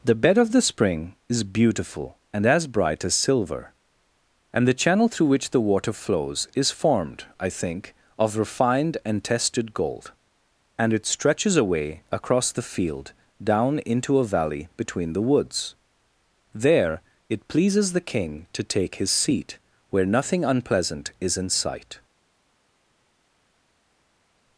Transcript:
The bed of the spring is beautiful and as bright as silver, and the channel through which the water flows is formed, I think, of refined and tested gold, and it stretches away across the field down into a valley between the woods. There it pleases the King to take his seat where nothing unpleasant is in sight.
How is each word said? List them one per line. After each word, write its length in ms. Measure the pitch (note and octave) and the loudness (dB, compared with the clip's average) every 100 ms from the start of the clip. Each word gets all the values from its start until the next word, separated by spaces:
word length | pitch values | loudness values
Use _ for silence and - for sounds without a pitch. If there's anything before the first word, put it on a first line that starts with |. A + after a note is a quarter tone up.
The 120 | - | 2
bed 240 | A2+ D3 G3+ | 4 6 4
of 120 | A#3 | 4
the 120 | B3 | 2
spring 520 | - - G#2 D#2+ E2 - _ | 2 0 0 0 -8 -14 _
is 140 | A#2+ | -4
beautiful 720 | G2+ G2+ A#2 G#2+ F2+ F2 C2 _ _ | -2 2 4 2 -6 -8 -10 _ _
and 100 | G#2 | 0
as 220 | G#2 D#3+ | 2 2
bright 400 | D#3 G#2+ E2 D#2 | 0 0 0 0
as 80 | F2+ | -2
silver, 640 | - - C3+ E2+ C2+ - _ _ _ _ _ _ _ _ | 0 2 0 0 -6 -10 _ _ _ _ _ _ _ _
and 160 | - B2 | 0 2
the 120 | B2+ | 2
channel 280 | E3+ G3 A3+ | 2 4 2
through 200 | - D#3 | 2 2
which 240 | C3+ - | 2 2
the 100 | C3+ | 0
water 320 | G#2 G2 A#2 | 2 0 0
flows 540 | G#2 - F2 C#2+ C#2+ - | -6 -4 -2 -2 -6 -6
is 160 | - C#3 | -2 -2
formed, 540 | - E3 A#2 D2+ A#1+ - - | 0 2 2 0 -10 -20 -6
I 100 | F#2+ | -6
think, 440 | - F#2 E2+ - _ _ - | -4 -6 -6 -12 _ _ -2
of 180 | A2 | 0
refined 640 | G#2+ G#2 - B2 C3 D#3+ - | 0 -4 2 2 2 -2 -4
and 180 | A2 G#2 | -4 -4
tested 520 | - A#2 - - A2+ | -2 -2 -2 -4 -4
gold, 380 | G2+ D#2 A#1+ - _ _ _ _ _ _ - | -4 -6 -6 -16 _ _ _ _ _ _ -2
and 120 | A2+ | 0
it 140 | A2 | 0
stretches 500 | - - C#3 D#3+ G#3+ | -2 0 2 2 2
away 460 | F3 G#2 E2 D2+ D#2 _ | 2 2 0 -2 -10 _
across 400 | - - B2+ B2 | -8 0 0 2
the 140 | - | -4
field 480 | - - F2 C2+ C#2 _ _ _ | -6 -4 -4 -4 -12 _ _ _
down 340 | G2+ G#2+ B2+ D3+ | 0 2 2 -2
into 320 | - A#2+ B2+ C3+ | -2 -4 2 0
a 80 | |
valley 440 | A#2 F#2+ D#2 D2 D#2 | 2 0 -2 -4 -10
between 380 | - - G2+ E2+ | -8 -6 -4 -4
the 80 | E2+ | -2
woods. 540 | A#2 C#3 C#2 - - - _ _ _ _ _ _ _ | 2 2 0 -6 -8 -14 _ _ _ _ _ _ _
There 520 | A2 C3 D#3+ F2 D#2 _ _ _ | 0 4 4 2 -2 _ _ _
it 220 | G#2+ - | -8 -2
pleases 420 | D3+ G3 G3+ G3 | 0 2 2 0
the 160 | F3 - | -2 -2
King 400 | A#2+ E2 D2+ E2+ | -4 -4 -8 -12
to 100 | - | -10
take 320 | A2 G#2 F2 | -2 -2 -2
his 160 | - G2 | -2 -2
seat 480 | - - C3 - - _ _ _ | 0 0 -2 -4 -18 _ _ _
where 160 | G2 | 0
nothing 400 | F#2+ A#2 - F#3 | 2 2 0 -2
unpleasant 680 | C#3 B2+ - G2+ E2+ D2+ - _ | 2 0 2 0 0 -6 -10 _
is 180 | F#2 F#2+ | -4 -2
in 120 | F#2 | -2
sight. 500 | - - B1+ - - _ _ _ _ _ _ _ _ _ _ _ _ _ _ _ _ _ _ _ _ _ _ _ _ _ | -2 -4 -6 -14 -20 _ _ _ _ _ _ _ _ _ _ _ _ _ _ _ _ _ _ _ _ _ _ _ _ _